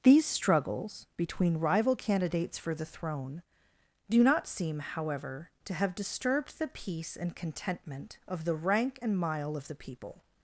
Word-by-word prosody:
These 285 +4 +11
struggles 215 - +1
between 170 0 +1
rival 210 +11 +4
candidates 180 -6 0
for 165 - -3
the 155 0 -5
throne 155 -1 -7 0.7
do 235 +1 +8
not 280 +5 +5
seem, 160 -6 -3
however, 145 0 -5
to 190 - -5
have 195 0 +1
disturbed 255 +8 -1
the 315 - -2
peace 165 - -7
and 175 -1 -5
contentment 165 -4 -7
of 180 -3 -5
the 165 0 +1
rank 215 - +1
and 215 -5 +1
mile 155 -3 -2
of 140 - -10
the 155 - -8
people. 130 -3 -13
170 Hz, 155 wpm, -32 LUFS, 155-205 Hz, 0.7 s, These